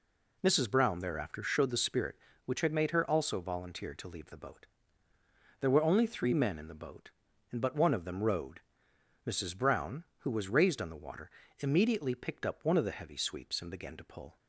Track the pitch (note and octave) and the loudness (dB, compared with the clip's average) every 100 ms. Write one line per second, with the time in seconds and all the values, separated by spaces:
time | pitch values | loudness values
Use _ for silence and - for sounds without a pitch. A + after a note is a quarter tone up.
0 | _ _ _ _ F#3 E3+ A#2 C3 A#2+ F2 | _ _ _ _ 2 2 2 4 4 2
1 | F2+ D#2 D2+ - - - C3+ A#2+ - C3 | -2 -4 -6 -6 -2 2 2 2 0 0
2 | E2+ - _ _ - B2+ D#3+ D#3 D#3 E3+ | -2 -8 _ _ -4 0 0 2 2 0
3 | D#3 D#3 D3+ G2 F2 F2+ F2+ F2 F2 D2 | 2 0 2 -2 -2 -4 -4 -8 -8 -8
4 | F2+ F2 - E2 D2 - - _ _ _ | -10 -12 -12 -14 -14 -16 -20 _ _ _
5 | _ _ _ _ _ _ C3+ C#3 D#3+ G3+ | _ _ _ _ _ _ 4 6 6 4
6 | A3+ - F#3+ E3+ A#2 D#2 D#2 D#2 D2+ - | 4 2 2 4 2 -2 -10 -12 -12 -14
7 | - _ _ _ _ B2 B2+ D3 E3 G#2+ | -20 _ _ _ _ -2 -2 2 4 4
8 | E2+ F2+ G#2+ F#2 C#2 D#2+ _ _ _ _ | -2 0 0 0 -4 -12 _ _ _ _
9 | _ _ - - F#2 F#2 C3 G#2+ D2 C#3 | _ _ -6 -4 -6 0 0 2 -2 -8
10 | - _ C#3+ A2 F#2+ B2 F#3 D3 E2+ D#2 | -12 _ -2 -2 2 4 4 2 -6 -8
11 | D2 B1 D#2 - - _ C#3 D3+ A#3 A3+ | -12 -12 -14 -18 -20 _ 2 4 4 2
12 | C3+ B2+ - - G2+ - D3+ F3 G#2 - | -2 -4 -6 -4 -4 -2 2 4 2 -4
13 | D#2 D2 - C#2+ B1 - F2 F2+ D#2+ D2+ | -10 -6 -6 -6 -6 -6 -6 -8 -10 -12
14 | - - C#2+ _ | -14 -14 -14 _